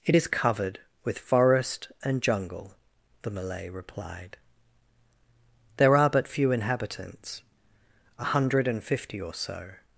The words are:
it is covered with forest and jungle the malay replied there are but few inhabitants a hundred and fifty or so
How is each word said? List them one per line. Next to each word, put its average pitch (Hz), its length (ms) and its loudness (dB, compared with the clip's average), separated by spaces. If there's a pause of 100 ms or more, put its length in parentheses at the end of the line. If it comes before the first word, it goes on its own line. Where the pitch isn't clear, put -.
it 165 100 4
is 165 140 4
covered 101 520 0 (240)
with 117 160 -4
forest 127 680 2 (140)
and 135 180 0
jungle 95 560 -4 (460)
the 117 80 -6
malay 92 380 -8
replied 90 680 -12 (1400)
there 139 200 6
are 147 120 6
but 139 180 2
few 139 240 0
inhabitants 110 880 -6 (760)
a - 80 -10
hundred 135 420 2
and 113 160 -2
fifty - 380 -6
or 82 120 -8
so 92 380 -10 (260)